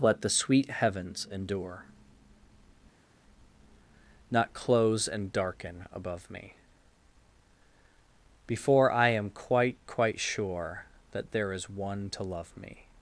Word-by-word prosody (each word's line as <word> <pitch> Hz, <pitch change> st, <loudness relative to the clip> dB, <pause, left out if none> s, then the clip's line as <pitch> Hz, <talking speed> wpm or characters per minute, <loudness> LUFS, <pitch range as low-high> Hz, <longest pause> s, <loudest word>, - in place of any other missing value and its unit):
Let -, -, +4 dB
the -, -, +1 dB
sweet 135 Hz, +1 st, +4 dB
heavens 95 Hz, -6 st, -1 dB
endure, 95 Hz, -2 st, -7 dB, 2.4 s
Not 115 Hz, -1 st, +2 dB
close 110 Hz, -2 st, +3 dB
and 100 Hz, -4 st, -6 dB
darken 90 Hz, -1 st, -4 dB
above 90 Hz, 0 st, -10 dB
me -, -, -14 dB, 1.9 s
Before 130 Hz, +3 st, +5 dB
I 120 Hz, 0 st, +6 dB
am 105 Hz, -3 st, -1 dB
quite 125 Hz, 0 st, +2 dB
quite 115 Hz, -3 st, +1 dB
sure 90 Hz, -5 st, -3 dB, 0.3 s
That -, -, -8 dB
there 105 Hz, -3 st, -1 dB
is 95 Hz, 0 st, -6 dB
one 100 Hz, 0 st, -7 dB
to -, -, -6 dB
love 85 Hz, -3 st, -8 dB
me...'" -, -, -17 dB
100 Hz, 110 wpm, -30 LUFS, 95-115 Hz, 2.4 s, I